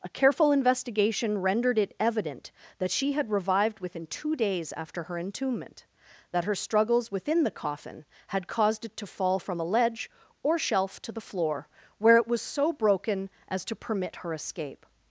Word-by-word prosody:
A 180 - -8
careful 285 - +5
investigation 235 -5 +2
rendered 220 +6 +2
it 205 -2 +2
evident 215 - -1 0.3
that 185 -2 -1
she 275 +6 +2
had 285 -5 -1
revived 205 +2 +2
within 170 -3 -8
two 305 - -3
days 195 - -1
after 165 +1 -7
her 175 +1 -6
entombment; 235 +8 -5 0.5
that 175 -1 0
her 210 +1 0
struggles 225 +3 +2
within 300 - +1
the - - +1
coffin 145 +1 -7 0.2
had 195 -2 -3
caused 215 -1 +1
it 225 - -10
to 210 - -6
fall 190 -1 0
from 180 -2 -5
a 165 0 -2
ledge, 230 +1 +1 0.3
or 315 +4 +2
shelf 190 - 0
to - - -7
the 225 - -7
floor, 155 -8 -3 0.3
where 230 +2 +9
it 230 -1 +3
was 235 -1 0
so 295 +3 0
broken 200 - +1 0.2
as 190 -1 -3
to 225 - -5
permit 190 -7 -5
her 165 - -3
escape. 155 -1 -7
210 Hz, 180 wpm, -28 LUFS, 185-235 Hz, 0.5 s, where